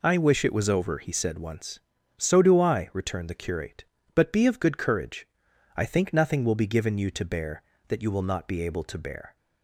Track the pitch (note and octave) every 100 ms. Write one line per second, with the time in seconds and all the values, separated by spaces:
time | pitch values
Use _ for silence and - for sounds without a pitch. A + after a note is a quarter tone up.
0 | E3 F3 D3+ C3+ - G#2+ G2+ F#2+ E2+ D2
1 | - - F2+ D#2 E2 D#2 - - _ _
2 | _ _ - F3+ F#3 F3+ F3 A#2+ - F#2
3 | - F#2 E2+ E2+ - E2+ C#2+ - - _
4 | _ - D#3+ G#3+ B3 A3 E3 C#3+ - G#2+
5 | B1+ - - _ _ _ _ - A2 E3+
6 | F#3+ D#3+ D#3 D3 A#2 A2 G#2 A2+ A2 G2+
7 | G2 - F2+ E2+ D#2 D2+ _ _ _ A2
8 | A2 G2 F#2+ F#2 - F2+ E2+ E2 D#2+ E2+
9 | D2 G#1 - _ _ _